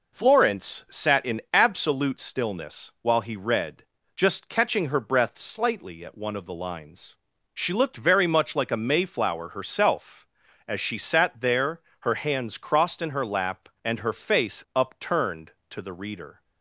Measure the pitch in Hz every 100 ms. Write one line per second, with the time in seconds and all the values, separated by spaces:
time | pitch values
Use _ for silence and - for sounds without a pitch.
0 | _ - 240 277 131 101 - - _ -
1 | 156 139 127 113 - 185 226 190 160 135
2 | 139 127 - - 113 90 76 - - _
3 | 117 117 104 104 101 113 80 73 _ _
4 | _ - 185 - _ - 233 220 151 139
5 | 107 131 117 - - - 240 233 90 82
6 | 85 110 107 104 90 85 90 85 76 85
7 | - _ _ _ _ - - 196 262 -
8 | 135 190 175 160 147 147 127 113 117 156
9 | 185 - 104 82 85 98 92 - 202 85
10 | - - _ _ _ _ - 104 - 107
11 | - 160 180 117 123 123 143 165 _ _
12 | 123 113 151 135 117 - - 151 175 -
13 | 160 139 117 98 92 92 _ _ 113 113
14 | 113 - - 202 107 - - 131 127 -
15 | - 170 110 80 80 _ _ - 95 87
16 | 104 95 76 _ _ _